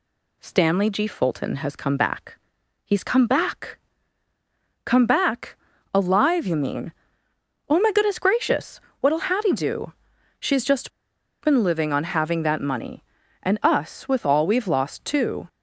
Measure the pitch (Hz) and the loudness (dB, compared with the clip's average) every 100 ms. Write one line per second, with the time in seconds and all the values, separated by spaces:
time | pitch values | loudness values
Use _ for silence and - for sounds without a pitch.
0 | _ _ _ _ - - 160 180 214 202 | _ _ _ _ -2 0 2 2 0 -2
1 | 208 - 131 - - 139 143 - 139 139 | -6 -2 -2 -2 -6 -4 -6 -4 -4 0
2 | 104 - - - _ _ _ _ _ 202 | 0 -2 -12 -20 _ _ _ _ _ -2
3 | - 262 233 285 359 - - - _ _ | 0 0 2 2 0 -6 -14 -16 _ _
4 | _ _ _ _ _ _ _ _ - 247 | _ _ _ _ _ _ _ _ 2 2
5 | 240 302 349 233 - - _ _ _ 202 | 4 4 2 -4 -12 -20 _ _ _ 0
6 | 180 185 285 349 208 160 135 120 165 _ | 4 4 4 2 0 0 -2 -4 -8 _
7 | _ _ _ _ _ _ _ 320 427 403 | _ _ _ _ _ _ _ 2 2 0
8 | 427 - 370 466 - - - - _ _ | -2 0 0 0 0 -2 -2 -18 _ _
9 | 277 320 - 381 440 240 147 104 165 _ | 0 0 -2 0 0 0 -2 -2 -8 _
10 | _ _ _ _ - 277 - 277 - _ | _ _ _ _ -2 0 2 0 -2 _
11 | _ _ _ _ - 269 190 160 151 143 | _ _ _ _ 2 2 2 0 0 0
12 | 165 165 156 165 151 156 143 123 - - | 0 -2 0 0 0 0 -2 -4 -6 -14
13 | _ _ _ _ - 208 311 247 156 - | _ _ _ _ -2 0 2 2 -2 -12
14 | - 262 147 147 165 240 202 135 139 - | -4 -2 2 2 2 0 0 -2 -2 -6
15 | - 294 180 87 175 _ | -4 -2 -2 -4 -10 _